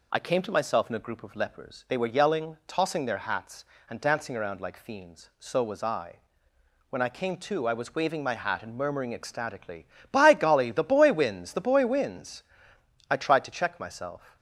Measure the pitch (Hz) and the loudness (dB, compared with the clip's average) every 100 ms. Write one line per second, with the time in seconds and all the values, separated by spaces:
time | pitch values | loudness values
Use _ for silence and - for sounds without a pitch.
0 | _ - - 180 185 156 139 120 - 113 | _ -4 0 -2 2 -2 2 0 0 -6
1 | - 110 104 104 101 - - - _ 131 | -6 -12 -12 -6 -6 -6 -20 -20 _ -2
2 | 117 120 147 160 160 156 - - 185 175 | 0 4 2 2 -6 -14 -8 -2 0 0
3 | 127 98 110 98 - - - - _ 117 | -2 -4 -2 -4 -6 -20 -20 -20 _ -2
4 | 147 151 - 123 101 95 92 - - 104 | 0 0 -2 -6 -4 -6 -10 -10 -14 -14
5 | 90 82 - _ - 131 113 98 113 104 | -14 -20 -20 _ -4 -2 -2 -4 -4 -4
6 | 85 - _ _ _ _ _ _ _ 131 | -8 -18 _ _ _ _ _ _ _ -2
7 | 123 - 185 175 - 196 117 117 120 160 | -2 0 -4 -4 -4 -2 0 -2 -4 -2
8 | 160 156 139 113 101 92 110 117 143 143 | -2 -2 -4 -2 -2 -4 -6 -4 -4 -2
9 | 123 104 - - 117 98 - 85 - - | -4 -6 -8 -8 -8 -8 -14 -14 -16 -20
10 | - 269 302 277 156 147 123 113 151 277 | -4 6 8 8 6 4 4 0 2 6
11 | 302 160 127 95 87 - 233 277 240 277 | 6 6 0 0 -6 -4 2 2 4 0
12 | 156 87 - - _ _ - _ _ _ | -2 -8 -16 -18 _ _ -20 _ _ _
13 | _ 139 - 135 - - 175 - 90 - | _ -2 4 4 4 -4 -4 -4 -12 -10
14 | 90 87 - _ | -12 -12 -20 _